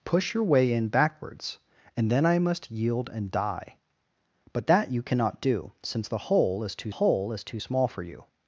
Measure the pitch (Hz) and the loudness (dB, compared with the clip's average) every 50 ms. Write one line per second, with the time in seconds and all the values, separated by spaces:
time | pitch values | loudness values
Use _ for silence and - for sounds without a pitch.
0 | _ - - 185 185 - - 226 226 185 147 131 131 123 117 117 113 107 107 123 | _ 2 0 0 0 0 -2 -2 2 4 6 6 6 4 2 2 0 2 2 2
1 | 147 160 - _ - - - - - - - - _ _ _ _ _ - _ - | 2 2 0 _ -14 -14 -14 -12 -12 -12 -12 -14 _ _ _ _ _ -10 _ -2
2 | 113 107 120 135 156 170 170 175 175 175 175 - - - 110 110 110 117 117 120 | 0 2 2 4 4 4 2 2 2 0 -2 -4 -8 -10 -6 -2 -2 0 0 -2
3 | 123 - - 110 104 95 - 101 101 104 92 - - - - _ _ _ _ _ | -4 -6 -6 -6 -6 -2 -2 -2 -2 -2 -4 -6 -8 -12 -18 _ _ _ _ _
4 | _ _ _ _ _ _ _ _ _ - _ 117 110 - 170 208 - - 127 120 | _ _ _ _ _ _ _ _ _ -6 _ -4 4 4 4 4 4 0 -2 -2
5 | 120 - 123 123 117 104 - - - 139 120 92 67 - _ _ - - - 117 | 0 0 2 2 2 0 0 0 0 0 0 0 -2 -8 _ _ -12 -6 -4 -4
6 | 107 - 113 104 - - 196 196 127 95 92 104 110 98 - - - 107 101 - | -4 -4 -6 -6 -2 0 2 2 4 2 0 -2 -4 -6 -8 -8 -10 -10 -4 0
7 | 202 202 131 98 95 110 113 101 - - - 110 - - 127 131 131 117 - - | 2 2 2 2 0 -4 -6 -8 -8 -10 -10 -10 -6 -2 0 0 0 0 -2 -8
8 | 90 85 76 58 62 _ _ _ _ | -10 -10 -12 -16 -18 _ _ _ _